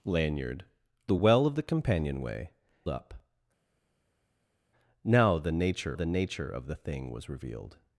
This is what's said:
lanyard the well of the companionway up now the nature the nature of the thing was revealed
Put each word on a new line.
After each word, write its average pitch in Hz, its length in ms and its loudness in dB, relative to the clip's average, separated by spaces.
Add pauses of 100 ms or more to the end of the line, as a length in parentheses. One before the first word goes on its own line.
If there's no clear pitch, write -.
lanyard 76 600 -2 (420)
the 98 80 4
well 113 340 6
of 143 80 -2
the 156 60 -2
companionway 71 880 -2 (360)
up - 340 -10 (1800)
now 110 340 6
the 80 140 0
nature 87 420 0
the 80 140 -4
nature 87 420 -2
of 64 200 -8
the 78 100 -6
thing 67 340 -8
was 58 180 -12
revealed 57 500 -12 (200)